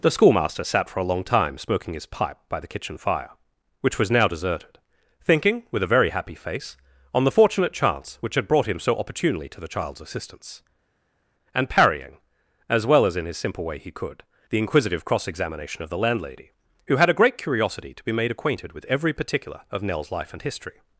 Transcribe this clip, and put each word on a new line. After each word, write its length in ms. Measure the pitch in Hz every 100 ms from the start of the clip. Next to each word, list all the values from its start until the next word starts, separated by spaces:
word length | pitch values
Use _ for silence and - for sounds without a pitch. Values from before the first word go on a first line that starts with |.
The 100 | 170
schoolmaster 520 | - 190 101 76 -
sat 260 | 95 104 92
for 100 | -
a 60 |
long 180 | 92 90
time 360 | - 117 76 67
smoking 340 | - 95 -
his 140 | 78 -
pipe 300 | - - - _
by 100 | 80
the 80 | 85
kitchen 300 | - - 76
fire, 320 | - 80 64 - _ _ _ _
which 180 | 135 -
was 100 | 98
now 180 | 117 104
deserted, 520 | 82 90 85 - _ _ _ _ _
thinking, 400 | - 160 202 233 _
with 140 | 110
a 100 | 90
very 160 | 127 92
happy 240 | 92 -
face, 420 | 82 - 107 - - _ _ _
on 100 | 127
the 140 | 135 -
fortunate 340 | 190 - 180
chance 460 | - 123 73 - -
which 140 | 113 139
had 120 | 104
brought 200 | 151 113
him 120 | 82
so 160 | - 117
opportunely 540 | 104 - 165 90 71
to 100 | -
the 80 | -
child's 320 | 104 76 67
assistance, 640 | 78 - - - - - _ _ _ _ _ _ _ _ _
and 140 | 123 131
parrying, 480 | - 127 76 65 - _ _ _ _ -
as 160 | 117 113
well 180 | 147
as 140 | 101 87
in 80 | 82
his 100 | 85
simple 280 | 107 90
way 140 | 82 73
he 120 | 92
could, 320 | - 85 71 _ _ _
the 100 | 110
inquisitive 460 | 107 151 107 87
cross 240 | - 113 -
examination 540 | 87 85 78 73 -
of 80 | 80
the 80 | 85
landlady, 540 | 117 117 73 64 - _ _ _ -
who 80 | 139
had 140 | -
a 100 | 165
great 160 | 247 -
curiosity 560 | - 117 110 - 69
to 120 | -
be 80 | -
made 180 | 113 120
acquainted 420 | 120 156 113 -
with 140 | - -
every 260 | 135 160
particular 480 | 147 - 143 - - _
of 120 | 101
Nell's 300 | 101 82 73
life 200 | 87 73
and 80 | -
history. 400 | - - - _ _